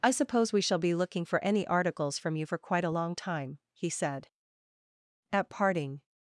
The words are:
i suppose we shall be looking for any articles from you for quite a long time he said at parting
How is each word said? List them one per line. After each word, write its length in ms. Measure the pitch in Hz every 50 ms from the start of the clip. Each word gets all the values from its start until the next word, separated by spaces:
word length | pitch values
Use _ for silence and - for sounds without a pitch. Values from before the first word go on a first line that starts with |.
| -
i 80 | 247
suppose 400 | 254 - 285 - - 233 226 220
we 100 | - 202
shall 180 | 185 - 190 170
be 160 | 170 175 170
looking 300 | 170 180 - - 185 170
for 180 | - - - -
any 220 | 196 208 208 180
articles 500 | - 175 180 175 175 151 - 151 143 143
from 180 | - - 165 160
you 100 | 156 156
for 140 | - 175
quite 260 | 160 - - 190 175 175
a 60 | 170
long 260 | 160 170 165 170 175
time 440 | - - 190 170 151 139 131 143 - _ _
he 160 | _ - - 170
said 400 | - - 175 147 139 135 - _ _ _ _ _ _ _ _ _ _ _ _ _ _ _ _ _ _ _ _ _
at 160 | - 202 185 _
parting 540 | - - 202 196 185 170 147 135 139 143 _ _ _ _